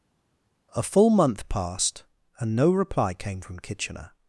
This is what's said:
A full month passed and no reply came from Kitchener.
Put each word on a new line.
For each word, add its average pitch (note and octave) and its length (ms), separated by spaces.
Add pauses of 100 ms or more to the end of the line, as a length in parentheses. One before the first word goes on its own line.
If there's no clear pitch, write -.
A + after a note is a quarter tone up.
(760)
A - 80
full A3 260
month D#3+ 400
passed F2+ 540 (340)
and A2+ 180
no C#3+ 140
reply D#3 460
came F#2+ 260
from F2+ 160
Kitchener. - 540 (160)